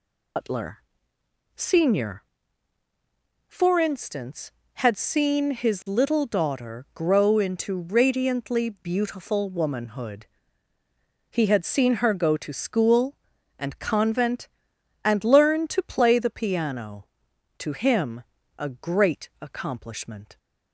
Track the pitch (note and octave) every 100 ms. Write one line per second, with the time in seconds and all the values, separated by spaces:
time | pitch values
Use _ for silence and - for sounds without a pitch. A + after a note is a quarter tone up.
0 | _ _ _ - - B2+ E2+ A2 _ _
1 | _ _ _ _ _ - - E4+ D#4 F3+
2 | G#2+ F#2 _ _ _ _ _ _ _ _
3 | _ _ _ _ _ - F4+ F4 D#4+ C#4
4 | - C#3 B2 - - _ _ - B3 G#3
5 | - D4+ D4 C#4+ C#4+ B3+ A#3 G3 - G3+
6 | C#4 G#3 - G3 D#3 C3 A#2 A#2 C#3 -
7 | E3 G3 G3+ G#3+ F#3+ F#3 - F#3 E3+ A3
8 | C4 B3+ B3+ B3+ - A#3+ A#3 G3+ E3+ F3+
9 | G#3 F#3+ - G#3 G3+ F#3 D3+ C3 A#2 A#2+
10 | A2+ G#2 - _ _ _ _ _ _ _
11 | _ _ _ - G#3 G3+ - - B3+ A#3
12 | A3+ F#3+ D#3+ D#3 - - - A3+ A3+ A#3
13 | C4 _ _ _ _ - C#3 - - G#3+
14 | A3 A3+ A#3+ A#3+ - _ _ _ _ _
15 | G#3+ G#3+ A3 C#4 D4+ D#4 D#4+ - - -
16 | A#3 A#3+ A3 - G#3+ F3+ D3+ B2+ G#2+ G#2
17 | - _ _ _ _ _ - - C4 A3+
18 | C3+ A#2 - _ _ - C#3+ B2 - F3+
19 | G3 C#3+ - _ C#3+ - E3 B2 A#2 G#2+
20 | - G#2 G#2+ - _ _ _